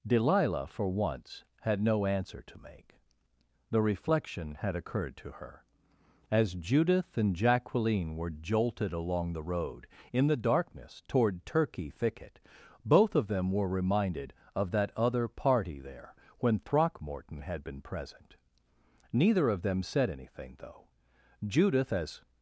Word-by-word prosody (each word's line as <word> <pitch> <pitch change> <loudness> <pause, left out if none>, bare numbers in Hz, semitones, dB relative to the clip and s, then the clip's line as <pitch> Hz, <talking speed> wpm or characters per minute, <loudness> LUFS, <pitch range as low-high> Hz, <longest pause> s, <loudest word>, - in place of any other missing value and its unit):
Delilah, 145 - +3
for 105 -4 -4
once, 90 -10 -4 0.2
had 105 -2 0
no 110 -2 +2
answer 95 -1 -3
to - - -20
make. - - -21 0.7
The 110 -1 +3
reflection 105 - -1
had 95 +3 -3
occurred 90 - -5
to - - -13
her. - - -16 0.7
As 110 -4 +3
Judith 155 - +2
and 105 -4 +2
Jacqueline 115 -5 +1
were 85 +1 -4
jolted 105 +6 -1
along 85 0 -2
the 80 -2 -6
road, 85 -7 -5 0.2
in 130 +4 +4
the 155 - +3
darkness, 115 - -1
toward 105 -8 +2
Turkey 145 - -1
Thicket, - - -5 0.5
both 215 0 +6
of 105 - +2
them 95 -3 -1
were 100 0 0
reminded 95 -6 -1 0.2
of 100 -2 -1
that 100 0 0
other 120 +1 +2
party 105 - 0
there, 65 -1 -15 0.2
when 115 -4 +2
Throckmorton 145 - -1
had - - -7
been 70 0 -11
present. - - -11 0.8
Neither 180 - +5
of 100 -6 0
them 95 -2 0
said 90 - +1
anything, 65 -1 -13
though. - - -17 0.6
Judith, 135 - +3
as 85 -5 -4
105 Hz, 140 wpm, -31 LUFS, 85-120 Hz, 0.8 s, both